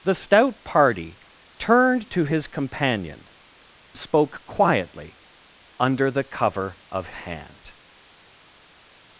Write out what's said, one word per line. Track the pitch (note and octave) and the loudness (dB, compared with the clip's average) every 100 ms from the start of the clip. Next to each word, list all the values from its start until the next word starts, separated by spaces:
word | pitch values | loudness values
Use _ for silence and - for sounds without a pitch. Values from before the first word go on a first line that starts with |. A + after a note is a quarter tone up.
The | F#3 | -2
stout | F#3 - G3+ C4+ - | -4 4 4 4 -2
party | - D#3+ C#3 F#2 E2 - - - - - | -2 4 4 2 -8 -14 -20 -20 -20 -10
turned | - A#3+ B3+ B3+ G#3+ | 2 4 4 0 -2
to | F#3 | -2
his | D3 D#3 - | 0 -2 -4
companion | - C3+ - C#3 A2 E2 C2 - - - - - - - - | -6 -6 -2 0 0 -4 -14 -20 -20 -20 -20 -20 -20 -18 -14
spoke | - D#3 D3 - | -2 0 0 -4
quietly | - - G3 B2+ F2 E2+ D2+ - - - - - - - | -12 0 2 2 -2 -12 -18 -20 -20 -20 -20 -20 -20 -2
under | B2+ C3 C3+ | 0 2 0
the | C3 | 0
cover | - - A2+ F#2+ F#2+ F#2 - | -6 -2 -2 -2 -8 -10 -10
of | F#2+ F2+ | -8 -8
hand. | - F#2 D#2+ C#2+ D2 - - - - - - - - - - - - - - - | -14 -12 -12 -14 -20 -20 -20 -20 -20 -20 -20 -20 -20 -20 -20 -20 -20 -20 -20 -20